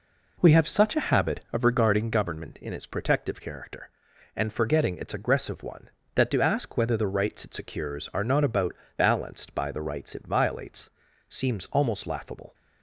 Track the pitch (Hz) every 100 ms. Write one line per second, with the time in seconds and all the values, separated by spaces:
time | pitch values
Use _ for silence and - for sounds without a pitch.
0 | _ _ _ - 175 165 156 - 214 320
1 | - 104 85 73 - 123 123 123 113 107
2 | 113 113 98 80 78 - - 87 - 95
3 | - 139 - 80 - 71 64 - - _
4 | _ _ _ - 110 - 113 156 123 85
5 | 76 - - 135 - 90 62 - - _
6 | _ - 120 139 135 226 - - 113 113
7 | 104 98 101 - - - - 85 73 71
8 | - 98 107 139 143 107 90 - _ -
9 | 95 113 53 - - - 71 73 78 73
10 | - - - 104 120 67 - - - _
11 | _ _ _ - 131 104 - 139 135 104
12 | 85 73 - - - _ _ _